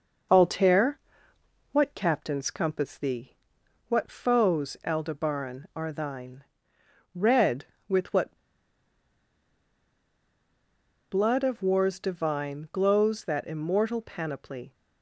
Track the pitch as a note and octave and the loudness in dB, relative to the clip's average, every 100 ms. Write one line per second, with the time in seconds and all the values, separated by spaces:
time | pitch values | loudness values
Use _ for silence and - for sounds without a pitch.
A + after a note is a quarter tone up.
0 | _ _ _ F#3+ F3+ - F#3+ F#3 B3+ C#4+ | _ _ _ 6 6 4 4 6 2 -2
1 | _ _ _ _ _ _ _ D4 C#4 - | _ _ _ _ _ _ _ 0 0 0
2 | F3+ D3+ - C#3+ - - E3 - C#3 - | 0 0 -2 -4 -4 -4 -4 -2 -6 -2
3 | C#3 B2 A#2+ _ _ _ _ _ _ A#3 | -4 -4 -8 _ _ _ _ _ _ -2
4 | - - B3 A#3+ G#3 D#3+ C#3+ - - D#3+ | -2 -6 0 2 4 2 -4 -8 -4 -4
5 | D#3 D3+ D#3 C#3+ C3 B2+ D3 D#3+ D#3+ D3+ | -4 -4 -4 -4 -6 -10 -12 -8 -8 -6
6 | D3 C3 B2+ C3 _ _ _ _ _ _ | -6 -6 -12 -16 _ _ _ _ _ _
7 | _ F3 G#3+ C4 E3+ B2+ - _ _ F#3+ | _ -2 2 4 2 0 -8 _ _ -2
8 | F3+ F#3+ - _ _ _ _ _ _ _ | 0 -2 -2 _ _ _ _ _ _ _
9 | _ _ _ _ _ _ _ _ _ _ | _ _ _ _ _ _ _ _ _ _
10 | _ _ _ _ _ _ _ _ _ _ | _ _ _ _ _ _ _ _ _ _
11 | _ F#3+ G#3+ B3+ C4 A#3 F#3+ F#3+ F#3+ F#3 | _ -2 0 0 -2 -2 0 2 0 -2
12 | F#3+ F3+ D#3+ D3 C#3+ C#3+ D#3 - G3 G#3 | -8 -2 -2 -2 -6 -8 -8 0 2 4
13 | G#3+ A3 - D3 - D#3 D#3+ F#3+ A3 A#3 | 2 -2 -4 -4 -4 -6 -2 0 0 -4
14 | - - D#3+ C#3 - C3+ C3+ _ _ _ | -8 -8 -6 -6 -10 -12 -12 _ _ _